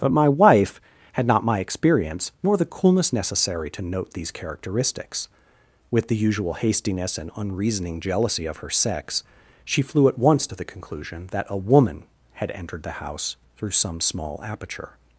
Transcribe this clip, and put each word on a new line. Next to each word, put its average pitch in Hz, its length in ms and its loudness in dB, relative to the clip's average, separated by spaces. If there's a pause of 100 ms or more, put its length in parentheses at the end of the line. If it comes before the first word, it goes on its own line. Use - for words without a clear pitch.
But 139 100 2
my 151 160 4
Wife 143 540 6 (300)
had 120 140 0
not 110 180 4
my 110 160 0
experience, 92 720 0 (100)
nor 202 140 2
the 175 80 0
coolness 185 480 2
necessary 90 600 -2
to - 100 -10
note 92 320 -4
these 82 180 -8
characteristics. - 960 -6 (600)
With 117 180 2
the 117 80 2
usual 104 380 0
hastiness 95 640 -2
and - 180 -10
unreasoning 95 640 -4
jealousy 95 460 -2
of 78 120 -8
her - 120 -12
Sex, - 540 -4 (420)
she - 160 -2
flew 135 260 4
at - 100 2
once 139 300 4
to - 100 -12
the 87 100 -8
conclusion 85 680 -12
that 98 180 -4
a 101 80 -4
Woman 98 460 6 (300)
had - 180 -6
entered 85 320 -10
the - 160 -10
house - 380 -8 (180)
through 104 160 -6
some 82 300 -2
small 76 420 -6
aperture. - 540 -10 (220)